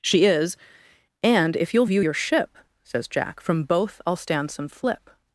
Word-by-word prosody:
"She 190 Hz, -, +5 dB
is 175 Hz, -2 st, +2 dB, 0.7 s
and 170 Hz, -9 st, +4 dB
if 170 Hz, +6 st, -2 dB
you'll 240 Hz, +2 st, +5 dB
view 200 Hz, -3 st, +2 dB
your 160 Hz, -6 st, +2 dB
ship," 315 Hz, -, 0 dB, 0.3 s
Says -, -, -5 dB
Jack, -, -, -4 dB
"from 165 Hz, -3 st, -1 dB
both 175 Hz, +8 st, -1 dB
I'll 175 Hz, +1 st, 0 dB
stand 150 Hz, -3 st, -3 dB
some 145 Hz, 0 st, -8 dB
flip." 245 Hz, -, -5 dB
175 Hz, 180 wpm, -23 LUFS, 160-205 Hz, 0.7 s, She